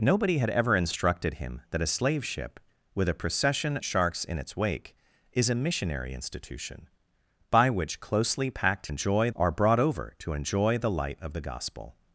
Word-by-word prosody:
Nobody 190 - +4
had 115 -4 +2
ever 120 -1 +4
instructed 85 -4 +1
him - - -9
that 80 - -3
a - - +1
slave 125 - +1
ship, - - -6 0.4
with 95 -2 +1
a 90 - +2
procession 140 - +1
sharks 90 -3 +1
in 85 - -5
its 70 - -10
wake, - - -2 0.4
is 125 -1 +3
a 125 - +2
missionary 90 - -2
institution, 65 -1 -9 0.6
by 115 +3 +7
which 90 - -3
closely 115 +5 +1
packed 95 -5 0
enjoy 100 - +1
are 90 +1 +2
brought 105 +7 +4
over 150 +5 0
to 80 - -6
enjoy 100 +10 +1
the 115 -1 0
light 70 -6 -3
of - - -9
the - - -5
gospel. - - -8
105 Hz, 175 wpm, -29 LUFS, 85-125 Hz, 0.6 s, by